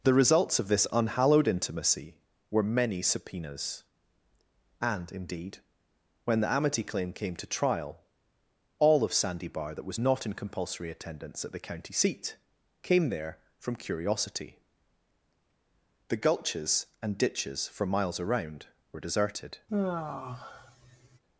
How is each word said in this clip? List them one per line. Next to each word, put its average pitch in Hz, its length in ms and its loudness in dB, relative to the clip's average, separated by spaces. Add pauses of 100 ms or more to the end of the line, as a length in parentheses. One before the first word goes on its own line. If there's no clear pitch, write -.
The 131 120 8
results 156 420 6
of 98 100 0
this 101 240 4
unhallowed 127 560 6
intimacy 85 720 -2 (280)
were 107 140 4
many 110 400 0
subpoenas; - 800 -4 (960)
and, 101 300 -2
indeed, 90 480 -8 (680)
when 113 140 2
the 107 100 2
"Amity 135 320 0
Claim" 90 320 -4
came 92 220 -4
to - 100 -10
trial, 85 560 -2 (760)
all 151 240 8
of 101 100 0
Sandy 87 340 -2
Bar 78 280 -6
that 76 100 -8
was 95 160 -4
not 131 260 2
in 104 100 -4
compulsory 92 540 -6
attendance 80 560 -10
at - 60 -8
the - 80 -10
county - 340 -10
seat - 440 0 (460)
came 180 260 4
there 80 320 -6 (180)
from 123 160 -4
curiosity. 95 840 -4 (1500)
The 120 60 2
gulches - 680 0 (160)
and 104 160 -2
ditches - 480 -2
for - 200 -4
miles 95 340 0
around 90 480 -4 (240)
were - 80 -10
deserted. - 580 -2 (1800)